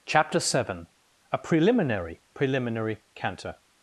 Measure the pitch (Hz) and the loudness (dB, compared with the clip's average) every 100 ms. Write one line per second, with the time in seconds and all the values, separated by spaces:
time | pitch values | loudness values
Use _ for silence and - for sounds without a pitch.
0 | - 151 156 170 - 139 117 87 85 _ | 2 2 2 0 0 0 -2 -6 -10 _
1 | _ _ _ - - 160 180 247 151 101 | _ _ _ -6 2 4 4 4 2 -2
2 | 85 85 _ - 135 135 120 113 110 107 | -4 -12 _ -2 0 0 -2 -2 -4 -6
3 | _ - 110 90 92 - _ _ | _ -6 -6 -6 -10 -12 _ _